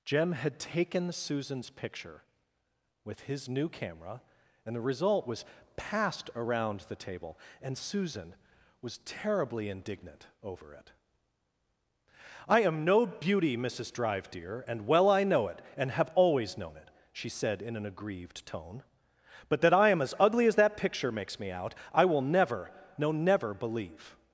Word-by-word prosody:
Jem 160 +5 +2
had 150 -4 -4
taken 175 +2 -2
Susan's 140 -7 -5
picture - - -11 0.8
with - - -12
his 140 -1 -7
new 135 +6 -2
camera 85 - -11 0.4
and 110 +1 -7
the 120 - -5
result 145 - 0
was 115 -3 -6 0.3
passed - - -3
around 115 -4 -2
the - - -11
table 85 -4 -12 0.2
and 130 0 -7
Susan 160 - -5 0.5
was 115 -2 -9
terribly 120 - -3
indignant 95 -2 -12
over - - -13
it. - - -23 1.6
"I 220 +4 +7
am 160 -5 0
no 210 +7 +6
beauty, 170 - 0
Missus 120 0 -5
Drive 110 -5 -3
dear, 95 +8 -10
and 115 -3 -7
well 175 - +7
I 195 0 +5
know 195 - +3
it, - - -12 0.2
and 130 -1 -2
have 160 0 0
always 145 - +4
known 80 -6 -11
it," 80 - -23 0.2
she - - -8
said - - -3
in 115 -1 -8
an 105 - -7
aggrieved 95 -2 -11
tone, - - -12 0.7
"but 150 - +2
that 170 +1 +7
I 210 +3 +8
am 190 - +4
as 130 - -2
ugly 230 +4 +6
as 220 - +5
that 210 0 +6
picture 150 -9 -1
makes 105 +3 -6
me 100 -4 -7
out 90 -1 -8 0.2
I - - +7
will 150 -6 +3
never, 180 +7 +1 0.2
no, 150 +1 0
never 160 - +2
believe." 110 -3 -8
135 Hz, 160 wpm, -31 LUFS, 110-175 Hz, 1.6 s, I